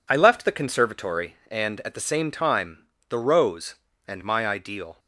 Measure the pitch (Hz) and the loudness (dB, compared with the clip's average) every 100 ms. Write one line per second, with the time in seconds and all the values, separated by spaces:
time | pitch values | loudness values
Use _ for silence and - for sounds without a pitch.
0 | - 139 214 240 - - 139 - 117 107 | 0 6 6 6 -4 -2 -4 2 2 0
1 | 98 85 87 _ _ 110 107 107 113 - | -4 -4 -6 _ _ -4 -4 -4 -10 -8
2 | - 151 156 - 160 110 87 82 _ _ | -2 -2 -2 -2 0 0 -2 -12 _ _
3 | _ 120 120 170 120 85 - - _ _ | _ -2 2 4 4 -2 -12 -16 _ _
4 | - 95 95 110 110 101 98 101 82 - | -14 -10 -2 -2 0 -4 -6 -10 -10 -14